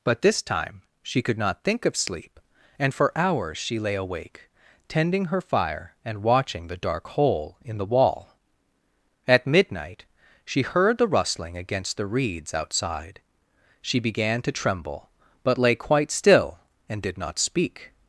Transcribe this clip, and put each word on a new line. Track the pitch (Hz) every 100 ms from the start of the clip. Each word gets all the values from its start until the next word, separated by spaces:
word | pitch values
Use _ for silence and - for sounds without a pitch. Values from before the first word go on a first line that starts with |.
But | - 120
this | 190 -
time | - 87 78 98 _ _
she | - 135
could | 123 110
not | 101 -
think | - 233
of | 160 -
sleep, | - 82 - - _ _ _ -
and | 139
for | - 143 151
hours | 185 151 82 -
she | - 113
lay | 107 98
awake, | 95 85 - - - _ _ _ _
tending | 160 165 190 185
her | 185
fire | - 117 82 78 87 _
and | 113 104
watching | 107 127 135 - 82
the | 90
dark | 95 82 -
hole | - 143 85 76 -
in | - 110
the | 98
wall. | 123 123 - - _ _ _ _ _ _ _ _ _ -
At | 127 -
midnight | 160 196 87 76 - - _ _ _
she | - 143
heard | 127 175 196 233
the | 233
rustling | 120 90 - 85 87
against | 92 98 92 -
the | 101
reeds | 123 123 82 78
outside. | 80 78 - 92 78 78 - _ _ _ _ _ _
She | - 127
began | 113 107 110 117
to | 147
tremble, | - 117 92 73 71 - _ _ _
but | - 127
lay | 123 117
quite | - 147 151
still | - 202 156 73 - _ _ _
and | 107
did | 95 90
not | 80 -
speak. | - 175 180 - - _